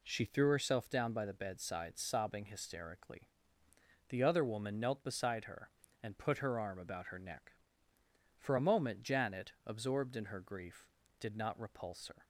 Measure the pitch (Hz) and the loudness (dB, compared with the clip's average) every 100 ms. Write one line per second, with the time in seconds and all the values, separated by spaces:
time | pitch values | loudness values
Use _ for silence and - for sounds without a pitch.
0 | - - 113 - 143 143 - 127 - 131 | -4 0 2 4 6 4 4 2 2 0
1 | 117 110 104 95 98 92 - 87 82 - | 2 0 -2 -2 -6 -6 -4 -4 -4 -6
2 | - 120 107 104 101 104 - 85 85 87 | 0 2 2 -2 -6 -10 -8 -8 -8 -10
3 | - - - _ _ _ _ - _ _ | -14 -16 -16 _ _ _ _ -20 _ _
4 | _ 123 135 175 131 107 104 104 120 135 | _ 4 6 6 4 2 -2 0 0 0
5 | 135 - 123 113 104 - - _ - _ | -4 0 0 0 -6 -12 -14 _ -20 _
6 | 110 98 - 139 139 120 104 92 87 92 | -12 -2 0 2 2 0 -2 -4 -6 -6
7 | 90 95 92 78 - _ _ _ _ _ | -6 -10 -10 -12 -14 _ _ _ _ _
8 | _ _ _ _ - 131 151 214 127 98 | _ _ _ _ 2 4 6 6 4 -2
9 | 117 135 113 95 92 - - 110 127 139 | 0 2 2 -2 -8 -10 -8 -4 0 0
10 | 131 123 98 98 90 95 87 - - _ | 0 -4 -4 -8 -8 -8 -8 -14 -20 _
11 | _ _ 113 107 110 - 110 - 90 90 | _ _ -6 -2 -2 -2 -8 -6 -8 -8
12 | - - | -12 -14